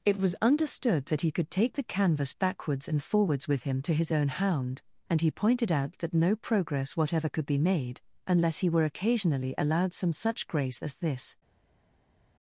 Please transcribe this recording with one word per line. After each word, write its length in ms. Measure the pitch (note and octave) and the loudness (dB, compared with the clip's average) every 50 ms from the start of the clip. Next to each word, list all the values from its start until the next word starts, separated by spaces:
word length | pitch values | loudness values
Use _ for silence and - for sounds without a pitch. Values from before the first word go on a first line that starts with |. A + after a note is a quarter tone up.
| _ | _
It 140 | G#3 G3 | 2 2
was 180 | G3 F#3+ F#3 F3+ - | 2 0 0 0 2
understood 640 | G#3 A#3 C#4+ D4 D#4+ D4 - - - B3 F#3 D3 C3+ | 2 2 4 2 2 -2 -2 -2 0 0 0 0 0
that 140 | - D#3 D3 | 0 -2 0
he 100 | - D#3+ | 0 0
could 200 | - - D#3 - | 0 0 -4 -2
take 240 | - F#3 A3 B3+ - | 0 0 0 0 0
the 80 | - B3 | -6 -8
canvas 500 | - - F#3+ G3+ F3 D#3 D3 C#3 - - | -4 -2 0 2 2 2 2 0 -4 -2
backwards 540 | _ G3 F#3 F#3+ - - - C#3 C3+ - | _ -2 -2 -2 -4 -4 -4 -4 -2 -2
and 160 | - D#3 D3 - | -4 -4 -4 -2
forwards 440 | - - G#3+ G#3 F3 D3 C3+ - | 0 0 2 2 2 0 -2 0
with 160 | - C#3+ C3+ - | -2 -2 -2 0
him 200 | C#3 C3 C3 C3+ | -2 -4 -2 -2
to 100 | - D#3 | -2 0
his 180 | D3+ E3 - | 0 0 0
own 180 | E3 D3+ D3 C#3 | 2 2 0 0
hound, 520 | - - G3 G3 F3 C#3 B2+ B2+ C3 - _ - - - _ _ | 0 0 0 0 0 0 -2 -4 -6 -8 _ -20 -20 -20 _ _
and 100 | E3+ D#3 | 0 2
he 80 | E3 D#3 | 2 0
pointed 420 | - - - A3 B3 B3 A#3+ F3+ | 0 2 2 2 2 2 0 0
out 280 | E3 C#3+ C3+ C#3+ - _ | 0 0 0 -2 -4 _
that 140 | - E3 - | -6 0 2
no 220 | E3 E3 F3+ G#3+ | 2 2 2 0
progress 640 | - - - A3+ G3+ E3+ - D3 C3+ C3+ - - | -2 -2 0 0 0 0 0 -2 -2 -2 -2 0
whatever 320 | E3+ D#3 D3+ E3+ D#3+ D3 D3+ | -2 0 0 0 -2 -2 -2
could 160 | - D#3+ D3 | -2 -4 -2
be 140 | - C#3+ C#3 | 0 0 2
made, 420 | D3+ F3+ F#3+ D#3 B2+ B2 B2 - - - - - _ | 2 2 0 0 -2 -4 -8 -12 -16 -20 -20 -14 _
unless 340 | - F3+ F3 E3 E3 D#3+ - | 2 2 4 4 2 2 2
he 100 | F#3+ F3 | 0 2
were 160 | D#3+ E3 D#3 | 4 2 2
occasionally 680 | D3+ _ - F#3+ A3+ B3 G#3+ - E3+ C#3+ C3 B2+ C3 - - | 2 _ -2 0 0 0 2 2 2 0 2 -2 -4 -2 -2
allowed 340 | D3+ D3 D#3 E3 F#3 F#3 - | 0 2 2 2 0 0 0
some 180 | - - F3 | 0 0 0
such 360 | D#3+ - - A3+ A3+ - - | 0 0 -2 -2 -2 -4 -8
grace 340 | - - D3+ C3+ B2+ B2 - | -4 -2 -2 -2 -2 -4 -4
as 140 | - D3+ - | -4 -6 -6
this. 400 | _ F3 D#3+ C3+ B2+ - - - _ _ _ _ _ _ _ _ _ _ _ _ _ _ _ _ _ _ _ _ _ _ | _ -2 -4 -2 -2 -6 -8 -8 _ _ _ _ _ _ _ _ _ _ _ _ _ _ _ _ _ _ _ _ _ _